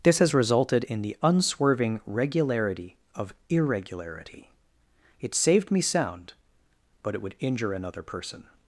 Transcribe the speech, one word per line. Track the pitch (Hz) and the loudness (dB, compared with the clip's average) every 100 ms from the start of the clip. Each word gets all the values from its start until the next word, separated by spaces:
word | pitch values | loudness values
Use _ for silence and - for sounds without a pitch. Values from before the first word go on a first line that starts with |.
This | 170 165 | 6 6
has | 170 | 4
resulted | 143 113 120 131 123 | 4 4 2 4 0
in | - 110 | 0 -6
the | 104 - | -6 0
unswerving | 156 180 180 - 139 123 113 110 | 2 4 2 2 2 2 0 -2
regularity | - 104 143 160 143 117 107 92 90 _ _ | -6 -4 -2 0 0 0 -2 -4 -10 _ _
of | - 101 - _ | -10 -10 -12 _
irregularity. | 165 151 107 92 90 85 78 - - - _ _ _ _ _ _ _ | 0 2 0 -4 -10 -10 -12 -16 -20 -20 _ _ _ _ _ _ _
It | 120 | -6
saved | - - 196 190 | 0 4 4 4
me | 190 | 0
sound, | - 175 107 87 87 - _ _ _ _ _ _ | 2 -2 -2 -6 -18 -20 _ _ _ _ _ _
but | 104 | -6
it | 101 | -6
would | 98 - | -8 -6
injure | 131 123 110 | -4 -2 -4
another | 95 92 90 | -4 -6 -10
person. | - 90 - - - _ | -10 -10 -10 -16 -20 _